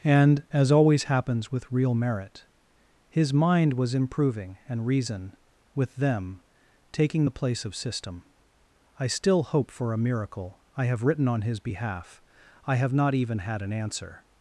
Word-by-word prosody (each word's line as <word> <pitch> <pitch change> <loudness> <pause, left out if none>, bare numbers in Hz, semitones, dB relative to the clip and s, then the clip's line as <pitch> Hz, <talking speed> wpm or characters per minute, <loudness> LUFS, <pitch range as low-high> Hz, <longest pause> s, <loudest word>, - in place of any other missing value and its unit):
And, 145 -1 +6
as 140 -3 +4
always 150 -1 +7
happens 125 -4 -1
with 130 +1 -6
real 125 0 +2
merit, 115 -5 -3 0.6
his 155 -4 +1
mind 165 0 +4
was 125 -1 -1
improving 130 -8 -1
and 115 -2 -5
reason, 115 -7 -2 0.4
with 130 -1 -2
them, 105 -10 -2 0.5
taking 155 0 +2
the 140 - +2
place 125 -3 -3
of 105 - -9
system: 95 -7 -7 0.8
I 130 - -2
still 185 +6 +2
hope 150 -5 -1
for 115 -2 -4
a - - -3
miracle. 105 -5 -4 0.2
I 135 - -1
have 120 -2 -1
written 145 0 +2
on 120 -2 0
his 110 0 -3
behalf; 110 -4 -8 0.5
I 135 - +1
have 130 +1 +1
not 140 0 +3
even 120 -4 -1
had 105 +1 -6
an 100 +2 -6
answer. 110 -1 -7
125 Hz, 160 wpm, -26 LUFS, 110-140 Hz, 0.8 s, always